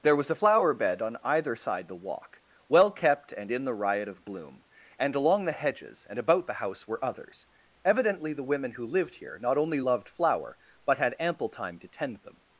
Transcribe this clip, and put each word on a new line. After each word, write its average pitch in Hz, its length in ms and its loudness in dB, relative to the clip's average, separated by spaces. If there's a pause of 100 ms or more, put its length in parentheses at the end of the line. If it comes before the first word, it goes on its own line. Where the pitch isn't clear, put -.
There 151 120 6
was 147 160 -2
a 160 40 2
flower 208 420 4
bed 101 280 0
on 113 220 -4
either 143 320 0
side 92 320 -6
the 92 80 -12
walk, - 440 -10 (280)
well 180 200 8
kept 156 440 0
and 104 180 -8
in 127 140 -2
the 123 100 -2
riot 101 320 0
of 92 180 -12
bloom, 80 400 -12 (320)
and 135 160 -2
along 165 320 2
the 160 80 -2
hedges - 560 -6
and 107 80 -8
about 160 300 2
the 107 80 -6
house 101 320 -6
were 110 160 -4
others. - 440 -8 (380)
Evidently 196 480 2
the 139 120 -6
women 135 280 -2
who 120 140 -8
lived 165 280 0
here - 240 -14
not 123 180 0
only 151 240 0
loved 127 320 0
flower, 120 480 0 (260)
but 135 140 2
had 127 200 0
ample 160 300 -2
time 90 320 -8
to - 80 -20
tend 127 300 -8
them. - 240 -20 (180)